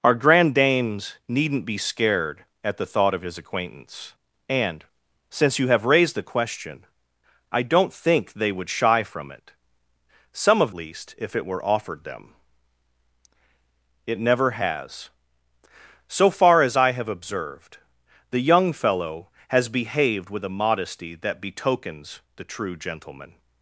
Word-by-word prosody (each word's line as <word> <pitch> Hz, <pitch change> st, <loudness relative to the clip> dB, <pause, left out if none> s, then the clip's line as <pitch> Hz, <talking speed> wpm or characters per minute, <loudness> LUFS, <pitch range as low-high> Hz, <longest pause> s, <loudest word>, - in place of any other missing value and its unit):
Our 120 Hz, +1 st, +6 dB
grand 155 Hz, +4 st, +6 dB
dames 125 Hz, -7 st, +2 dB
needn't 140 Hz, +2 st, -1 dB
be 110 Hz, -3 st, -5 dB
scared 110 Hz, +2 st, -1 dB, 0.2 s
at -, -, -4 dB
the -, -, -5 dB
thought 100 Hz, -1 st, +2 dB
of 90 Hz, -, -4 dB
his 90 Hz, -1 st, -9 dB
acquaintance; 85 Hz, -4 st, -10 dB, 0.4 s
and, 110 Hz, -12 st, -1 dB, 0.5 s
since 145 Hz, -3 st, +1 dB
you 130 Hz, -, +1 dB
have 120 Hz, -3 st, +3 dB
raised 160 Hz, +4 st, +5 dB
the -, -, -5 dB
question, 120 Hz, -3 st, -6 dB, 0.7 s
I 120 Hz, -, +1 dB
don't 175 Hz, +10 st, +2 dB
think 165 Hz, -1 st, 0 dB
they 105 Hz, -1 st, -1 dB
would 95 Hz, -2 st, -9 dB
shy 115 Hz, 0 st, +3 dB
from 75 Hz, -8 st, -12 dB
it -, -, -22 dB, 0.8 s
some -, -, +4 dB
of -, -, +2 dB
least 80 Hz, -2 st, -13 dB
if -, -, -9 dB
it -, -, -3 dB
were 95 Hz, 0 st, -7 dB
offered 105 Hz, +1 st, -2 dB
them. -, -, -15 dB, 1.7 s
It 115 Hz, -, -5 dB
never 125 Hz, +3 st, +2 dB
has. 115 Hz, -, -6 dB, 1.0 s
So 195 Hz, +1 st, +5 dB
far 175 Hz, -2 st, +6 dB
as 130 Hz, 0 st, +2 dB
I 130 Hz, -1 st, +5 dB
have 120 Hz, -2 st, -7 dB
observed, 90 Hz, -5 st, -9 dB, 0.5 s
the 125 Hz, -, -1 dB
young 170 Hz, +5 st, +5 dB
fellow 85 Hz, -, -3 dB, 0.2 s
has 125 Hz, -2 st, +2 dB
behaved 115 Hz, -5 st, -1 dB
with 105 Hz, 0 st, -8 dB
a 100 Hz, -, -5 dB
modesty 95 Hz, -4 st, -3 dB
that 80 Hz, -, -6 dB
betokens 95 Hz, -, -6 dB, 0.2 s
the -, -, -13 dB
true 95 Hz, -3 st, -8 dB
gentleman. 80 Hz, -4 st, -12 dB
115 Hz, 145 wpm, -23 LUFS, 95-130 Hz, 1.7 s, Our